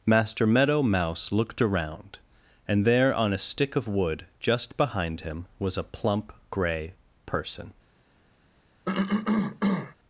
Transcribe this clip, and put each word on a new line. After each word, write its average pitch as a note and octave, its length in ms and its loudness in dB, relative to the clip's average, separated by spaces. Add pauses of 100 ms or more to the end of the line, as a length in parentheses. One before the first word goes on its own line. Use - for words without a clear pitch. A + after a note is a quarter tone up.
Master A2 420 2
Meadow C#3 340 4
Mouse F2+ 500 0
looked A2 300 0
around. F2+ 560 -2 (500)
And G2+ 180 2
there B2 280 4
on G#2+ 200 2
a F#2+ 40 0
stick - 380 -2
of A#2+ 120 0
wood F#2 380 0 (140)
just - 380 -2
behind F2+ 440 -2
him E2 260 -8 (120)
was F#2+ 180 -2
a F2 60 -4
plump - 500 -2 (160)
gray E2 440 -2 (320)
person. - 480 -6 (2250)